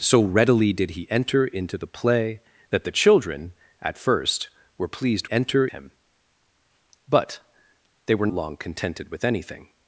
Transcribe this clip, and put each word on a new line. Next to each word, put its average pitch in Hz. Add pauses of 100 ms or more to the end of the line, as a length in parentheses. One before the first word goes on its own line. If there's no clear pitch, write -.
So 117
readily 107
did 90
he 85
enter 127
into 95
the 85
play 113 (280)
that -
the -
children 90 (300)
at 80
first - (300)
were 87
pleased 117
enter 127
him. 69 (1160)
But - (680)
they 110
were 101
long 78
contented 82
with 80
anything. 113 (200)